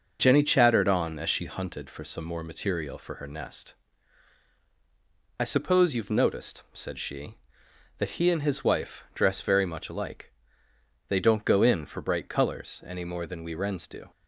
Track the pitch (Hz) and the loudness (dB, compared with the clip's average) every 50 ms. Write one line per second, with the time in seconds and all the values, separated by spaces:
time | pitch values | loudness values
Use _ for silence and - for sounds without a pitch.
0 | _ _ _ - - 131 131 147 147 147 - 143 120 120 117 107 92 101 95 90 | _ _ _ 2 6 6 6 6 4 4 4 6 6 6 6 6 4 4 4 2
1 | 82 80 80 76 78 - - - 87 80 - - 92 92 - 76 69 67 - - | 2 -2 -4 -4 -4 -4 -2 -4 -4 -6 -4 -4 -4 -4 -6 -8 -10 -10 -12 -8
2 | 76 - - - 80 82 85 82 80 80 80 - - 104 90 85 78 71 67 71 | -6 -6 -6 -6 -4 -4 -4 -6 -6 -6 -8 -4 -2 -2 -2 -2 -4 -6 -8 -10
3 | - - 76 - 73 71 73 82 - - - - - - - _ _ _ _ _ | -10 -12 -10 -10 -10 -10 -8 -8 -8 -8 -8 -10 -10 -12 -16 _ _ _ _ _
4 | _ _ _ _ _ _ _ _ _ _ _ _ _ _ _ _ _ _ _ _ | _ _ _ _ _ _ _ _ _ _ _ _ _ _ _ _ _ _ _ _
5 | _ _ _ _ _ _ _ - 120 - - 131 - - 180 185 180 165 127 120 | _ _ _ _ _ _ _ -4 -4 0 0 -2 0 2 4 4 4 4 2 -4
6 | 104 - 110 113 131 110 - 65 - - - - - _ _ - - - 69 - | -2 0 2 2 2 2 0 -2 -6 -6 -8 -8 -16 _ _ -8 -8 -6 -6 -8
7 | - - 71 69 71 - 110 - _ _ _ _ _ _ _ _ _ _ _ _ | -8 -8 -8 -8 -10 -12 -14 -18 _ _ _ _ _ _ _ _ _ _ _ _
8 | 104 - - - 170 180 175 156 139 147 131 - - 113 92 80 - - - - | -4 -4 -2 0 2 2 2 2 0 0 0 2 2 2 2 2 0 -6 -12 -16
9 | - _ _ - 104 95 95 - - - 98 98 98 90 82 80 - - 85 98 | -18 _ _ 2 2 2 2 0 2 2 4 4 2 0 -4 -6 -8 -8 -6 -6
10 | 101 76 - - - _ _ _ _ _ _ _ _ _ _ _ _ _ _ _ | -6 -6 -8 -12 -18 _ _ _ _ _ _ _ _ _ _ _ _ _ _ _
11 | _ _ 101 95 92 113 110 107 - - 104 98 110 123 110 82 76 - - 90 | _ _ -2 2 4 4 2 4 4 4 4 6 6 4 4 2 -2 -6 -8 -6
12 | 80 - 87 85 - _ - - 135 92 71 - - - - - - - 90 90 | -2 -2 -2 -2 -2 _ 0 2 2 2 0 -6 -8 -10 -10 -10 -10 -8 -8 -6
13 | 87 87 90 87 85 80 90 82 82 82 80 80 95 101 98 90 - - - - | -6 -4 -4 -4 -4 -6 -6 -8 -6 -6 -4 -2 -2 -2 -2 -4 -6 -10 -10 -14
14 | 98 - _ _ _ | -14 -14 _ _ _